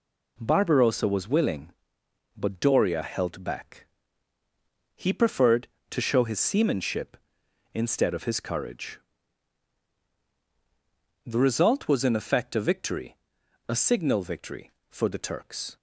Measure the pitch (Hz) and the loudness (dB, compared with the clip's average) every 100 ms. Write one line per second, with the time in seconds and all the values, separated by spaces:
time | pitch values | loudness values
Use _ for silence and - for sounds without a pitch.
0 | _ _ _ - 113 160 180 143 120 - | _ _ _ -10 0 2 4 6 6 4
1 | 107 98 98 151 127 76 73 _ _ _ | 0 0 0 0 0 -4 -10 _ _ _
2 | _ _ _ - 101 95 139 135 101 80 | _ _ _ -4 -4 0 2 4 2 0
3 | 80 - 90 95 90 76 - - _ _ | -4 -4 -4 -4 -8 -8 -10 -20 _ _
4 | _ _ _ _ _ _ _ _ _ _ | _ _ _ _ _ _ _ _ _ _
5 | 180 196 233 - 123 120 - _ _ - | -4 2 0 4 4 4 0 _ _ -6
6 | - 131 117 107 - 202 220 101 - - | 0 2 2 -2 0 2 2 0 -4 -6
7 | 71 - _ _ _ _ _ 110 117 - | -8 -16 _ _ _ _ _ -4 -4 0
8 | 95 85 - 113 - 80 64 60 - - | 0 0 -4 -6 -4 -6 -6 -10 -14 -14
9 | _ _ _ _ _ _ _ _ _ _ | _ _ _ _ _ _ _ _ _ _
10 | _ _ _ _ _ _ _ _ _ _ | _ _ _ _ _ _ _ _ _ _
11 | _ _ - 113 135 123 185 277 - 135 | _ _ -6 2 2 4 2 2 0 0
12 | 127 113 - 127 - 110 113 185 - 85 | 2 -2 0 -2 0 -2 -2 -2 -4 -6
13 | 64 _ _ _ _ _ - 123 - 240 | -8 _ _ _ _ _ -6 -4 0 0
14 | 156 110 90 82 - 60 - _ _ - | 2 0 -2 -8 -8 -14 -14 _ _ -2
15 | 107 95 - 71 - - - - | -2 -2 -8 -10 -10 -12 -12 -12